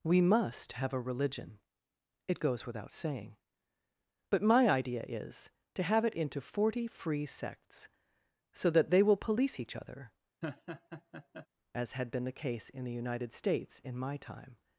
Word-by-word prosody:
We 175 +3 +6
must 180 - +3
have 130 +2 -3
a 130 - 0
religion 125 -3 -3 0.7
it 180 - 0
goes 130 -6 0
without 115 -4 -8
saying 120 - -5 0.9
but - - +3
my 230 +3 +8
idea 125 - +1
is, - - -8 0.2
to 185 - -1
have 220 +5 +4
it 230 - +1
into 150 -3 -2
forty 220 - 0
free 150 -9 -3
sects, 145 - -10 0.6
so 175 - +2
that 165 -2 +5
they 185 +3 +8
will 205 -1 +7
police 230 - +1
each 125 - -6
other, 125 -3 -12 1.6
as 120 -1 -4
had 125 -2 -4
been 125 -1 -2
the 130 - -4
case 125 -7 -5
in 130 -1 -10
the 125 - -5
United 120 -1 -4
States - - -1
in 125 -2 -7
my 135 +3 -3
time. 130 -3 -13
135 Hz, 160 wpm, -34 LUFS, 125-180 Hz, 1.6 s, my